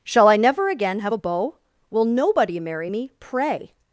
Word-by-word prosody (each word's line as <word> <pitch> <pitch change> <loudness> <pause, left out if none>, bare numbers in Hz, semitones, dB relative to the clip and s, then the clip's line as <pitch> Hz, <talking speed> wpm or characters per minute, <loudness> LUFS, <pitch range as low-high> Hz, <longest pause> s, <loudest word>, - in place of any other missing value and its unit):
Shall 225 -3 +6
I 215 - +8
never 260 - +3
again 210 - -2
have 205 +1 -3
a 225 - 0
beau? 185 - -4 0.3
Will 225 +1 +1
nobody 235 - +1
marry 165 +1 -7
me, 235 +7 -6
pray! 265 +3 -4
220 Hz, 185 wpm, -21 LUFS, 185-260 Hz, 0.3 s, I